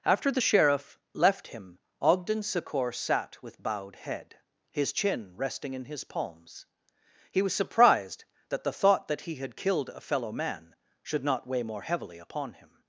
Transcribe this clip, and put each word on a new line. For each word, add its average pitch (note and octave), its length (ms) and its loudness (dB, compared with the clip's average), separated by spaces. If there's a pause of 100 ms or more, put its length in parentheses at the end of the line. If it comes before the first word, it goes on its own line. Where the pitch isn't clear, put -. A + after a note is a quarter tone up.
After G3 280 2
the B3+ 100 0
sheriff D3 580 2 (160)
left F3+ 340 2
him F#2 320 -14 (220)
Ogden F3+ 380 4
Secor C#3 560 -4
sat - 460 -2
with A2+ 220 -14
bowed G2+ 320 -4
head, - 420 -8 (340)
his C#3+ 220 -2
chin A#2+ 420 -4
resting C3 380 -6
in C3 120 -8
his C#3+ 200 -10
palms. E2+ 640 -8 (640)
He F#3 100 2
was G3 140 0
surprised D3+ 720 4 (240)
that - 160 -4
the C#3 80 0
thought G3 340 4
that D3 160 -4
he D#3+ 140 -8
had B2+ 200 -8
killed E3 340 0
a C3 100 -14
fellow B2 320 -4
man A2+ 420 -6 (280)
should C#3+ 200 -2
not C3+ 240 0
weigh B2+ 160 -2
more A2 200 -6
heavily G#2+ 360 -4
upon B2 360 -8
him. - 340 -20